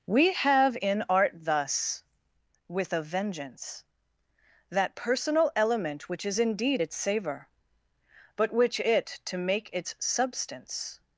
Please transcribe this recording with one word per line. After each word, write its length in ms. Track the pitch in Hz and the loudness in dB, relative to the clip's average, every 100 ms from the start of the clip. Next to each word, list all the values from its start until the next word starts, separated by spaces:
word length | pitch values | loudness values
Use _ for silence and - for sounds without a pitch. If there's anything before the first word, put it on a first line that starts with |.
| - | 2
We 260 | 220 349 | 4 4
have 420 | 359 277 269 269 226 | 2 4 6 4 2
in 220 | 196 202 - | 0 0 2
art 240 | 185 196 | 4 2
thus, 680 | 170 160 151 139 - - - _ _ _ _ _ _ _ | 0 0 0 0 -2 -4 -6 _ _ _ _ _ _ _
with 240 | 175 180 | -6 -2
a 120 | 170 | -2
vengeance, 800 | 151 180 208 160 139 113 - - _ _ _ _ _ _ _ _ _ | -2 -4 -2 -6 -10 -12 -14 -14 _ _ _ _ _ _ _ _ _
that 240 | 185 185 | -2 -2
personal 560 | - 233 254 - 311 320 | -4 -2 -2 2 2 2
element 540 | - 220 233 165 147 - | 2 2 2 0 -6 -6
which 160 | 180 | -6
is 140 | 202 202 | -2 0
indeed 420 | 233 202 247 262 | 0 2 0 0
its 160 | 160 | -2
savor, 560 | - 196 208 175 143 - _ _ _ _ _ _ - - | -2 -2 -2 -2 -8 -12 _ _ _ _ _ _ -20 -16
but 180 | - 220 | -2 0
which 280 | 233 240 - | 4 2 2
it 400 | 220 220 - - - | 2 2 0 -14 -8
to 120 | 185 | -4
make 320 | 180 202 214 | 0 -2 -2
its 220 | 180 - - | -8 -8 -8
substance. 1000 | - - 254 - - 127 - - - - _ | -4 0 -2 -2 -10 -10 -12 -10 -10 -14 _